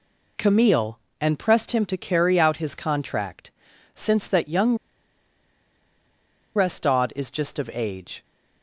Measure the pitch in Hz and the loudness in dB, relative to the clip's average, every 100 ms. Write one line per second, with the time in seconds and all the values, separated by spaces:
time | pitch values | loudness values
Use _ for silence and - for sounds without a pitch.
0 | _ _ _ - 208 202 240 139 110 - | _ _ _ -2 2 4 4 4 0 -8
1 | _ _ 151 151 - 220 - 226 208 185 | _ _ -2 0 2 2 2 -2 -2 -4
2 | - 175 175 180 160 156 156 - 160 147 | -2 0 2 4 2 2 -6 -4 -4 -2
3 | - 113 98 - - _ _ _ _ - | -2 -4 -6 -10 -20 _ _ _ _ -8
4 | - 214 - 180 147 170 233 233 _ _ | 0 0 2 -2 0 0 0 -2 _ _
5 | _ _ _ _ _ _ _ _ _ _ | _ _ _ _ _ _ _ _ _ _
6 | _ _ _ _ _ 208 185 - 147 127 | _ _ _ _ _ 0 0 0 2 2
7 | 127 - 135 - 147 - 127 123 110 95 | 0 -4 -6 -4 -4 -4 -6 -4 -4 -4
8 | 90 - _ _ _ _ | -12 -18 _ _ _ _